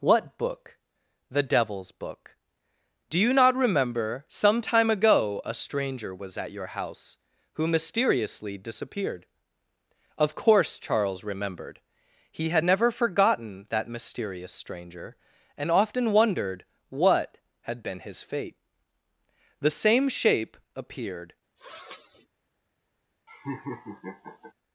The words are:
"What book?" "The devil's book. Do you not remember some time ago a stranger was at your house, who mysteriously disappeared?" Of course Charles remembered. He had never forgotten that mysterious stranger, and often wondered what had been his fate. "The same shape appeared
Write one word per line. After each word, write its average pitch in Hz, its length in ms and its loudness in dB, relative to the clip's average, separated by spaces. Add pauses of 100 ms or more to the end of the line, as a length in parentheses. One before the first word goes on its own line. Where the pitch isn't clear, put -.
"What 190 380 4
book?" - 400 -6 (500)
"The 139 140 0
devil's 107 480 0
book. - 440 -12 (760)
Do 165 80 2
you 226 140 4
not 254 200 6
remember 131 720 0
some 214 320 4
time 226 300 2
ago 180 560 4
a 113 80 -4
stranger 131 640 -4
was 95 240 -8
at 92 120 -6
your 98 140 -8
house, 90 520 -8 (360)
who 160 140 -2
mysteriously 156 920 0
disappeared?" 113 680 -6 (920)
Of 151 160 2
course - 460 4
Charles 98 440 0
remembered. 95 580 -6 (500)
He 160 180 -4
had 165 160 2
never 190 300 2
forgotten 165 800 0
that 110 180 -2
mysterious 101 640 -6
stranger, 87 640 -10 (400)
and 151 120 -4
often 220 440 2
wondered 127 520 2 (240)
what 143 520 0 (220)
had 120 200 -8
been 95 160 -6
his - 240 -10
fate. 131 340 -8 (1040)
"The 147 100 2
same 240 360 2
shape 156 500 2 (200)
appeared 95 580 -10 (3500)